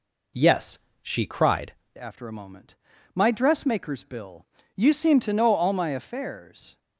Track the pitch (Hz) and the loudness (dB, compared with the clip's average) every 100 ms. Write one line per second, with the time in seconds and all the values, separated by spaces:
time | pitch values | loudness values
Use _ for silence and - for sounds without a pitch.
0 | _ _ _ 127 156 - - - _ _ | _ _ _ 2 4 4 0 -4 _ _
1 | - - 104 - 151 90 - _ _ - | -8 -4 -4 0 0 0 -6 _ _ -16
2 | 120 - 117 110 98 95 - _ _ _ | -16 -14 -14 -12 -16 -20 -20 _ _ _
3 | _ 185 220 226 262 320 277 226 - 135 | _ 0 0 2 0 2 -2 -4 -4 -10
4 | - 120 98 85 _ _ _ - 247 294 | -10 -12 -12 -18 _ _ _ 2 2 4
5 | 320 277 - 208 233 190 180 196 165 131 | 4 4 4 2 2 2 0 0 -2 -4
6 | - 254 233 101 87 - - _ _ | -6 -10 -8 -10 -16 -20 -20 _ _